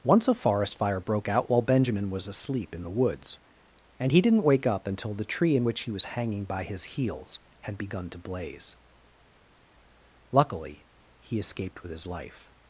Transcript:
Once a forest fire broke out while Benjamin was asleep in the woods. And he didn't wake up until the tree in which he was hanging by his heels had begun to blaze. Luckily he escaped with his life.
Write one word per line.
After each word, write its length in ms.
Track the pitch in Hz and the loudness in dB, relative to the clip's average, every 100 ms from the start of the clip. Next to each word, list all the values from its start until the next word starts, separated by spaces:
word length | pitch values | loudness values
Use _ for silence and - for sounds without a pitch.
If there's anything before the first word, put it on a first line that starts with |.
Once 240 | 120 202 - | 6 6 6
a 60 | |
forest 440 | - 113 101 101 - | 2 2 2 0 0
fire 220 | 101 95 | 0 0
broke 300 | 92 107 104 | 0 0 2
out 200 | 110 - | 0 2
while 120 | 120 | 2
Benjamin 480 | 113 131 123 101 101 | 4 4 4 0 -4
was 180 | 95 101 | -4 0
asleep 460 | - - 135 90 | 0 0 -4 -6
in 120 | 85 | -10
the 60 | 87 | -6
woods. 480 | 104 123 71 - - _ _ _ _ _ _ | 0 0 0 -12 -14 _ _ _ _ _ _
And 140 | 135 | 4
he 120 | 160 | 4
didn't 220 | 226 220 | 6 4
wake 220 | 151 139 131 | 6 4 2
up 200 | 98 98 | 0 -4
until 280 | 98 110 | -6 -6
the 100 | 101 | -6
tree 320 | 104 - 170 139 | -6 0 2 4
in 100 | |
which 180 | 120 113 | 2 -2
he 100 | - | -6
was 140 | 98 | -2
hanging 380 | - - 117 101 | -2 -2 -2 -4
by 220 | 98 95 | -4 -6
his 180 | 92 95 | -4 -6
heels 560 | - - 120 73 - - _ _ | -4 -2 -2 -4 -8 -8 _ _
had 160 | - 101 | -12 -8
begun 320 | 98 98 90 | -8 -6 -8
to 100 | 90 | -10
blaze. 560 | 95 90 80 69 - - _ _ _ _ _ _ _ _ _ _ _ _ _ _ _ | -8 -8 -8 -8 -12 -12 _ _ _ _ _ _ _ _ _ _ _ _ _ _ _
Luckily 540 | 131 147 87 76 76 _ _ _ _ | 2 2 -4 -10 -16 _ _ _ _
he 200 | - 110 | -6 -4
escaped 440 | - - 95 - | -4 -4 -8 -10
with 80 | 87 | -12
his 160 | 80 92 | -10 -8
life. 440 | 87 65 - - _ | -10 -10 -18 -20 _